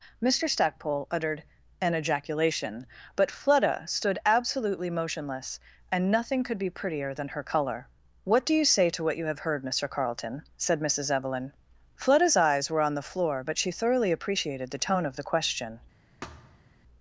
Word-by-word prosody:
Mister 255 +7 +3
Stackpole 150 - 0
uttered 160 -2 -2 0.4
an 175 -2 +1
ejaculation, 155 -6 -1 0.3
but 195 - +3
Fleda 285 0 +3
stood 200 -3 0
absolutely 215 -5 +2
motionless, 155 -6 -5 0.3
and 185 0 +1
nothing 235 +4 +1
could 235 -3 -4
be 195 -2 -3
prettier 150 -8 -5
than 145 0 -6
her 135 - -7
colour. - - -2 0.4
"What 230 +6 +4
do 315 +4 +2
you 310 -1 +4
say 185 -10 +6
to 165 - -5
what 160 - 0
you 165 - -4
have 155 -2 -4
heard, 150 -4 -2
Mister 130 +2 -1
Carleton?" 130 -1 -4 0.2
said 170 -4 +1
Missus 145 -1 +1
Evelyn. 130 0 -2 0.4
Fleda's 300 +5 +5
eyes 145 -4 +4
were 160 -1 0
on 150 -1 +1
the 145 -1 -5
floor, 155 -8 -2
but 155 +4 -3
she 185 - +2
thoroughly 230 +2 +1
appreciated 150 -7 -2
the 140 - -8
tone 190 -2 +1
of 140 -1 -6
the 145 - -8
question. 120 -8 -1
160 Hz, 165 wpm, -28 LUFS, 145-195 Hz, 0.4 s, say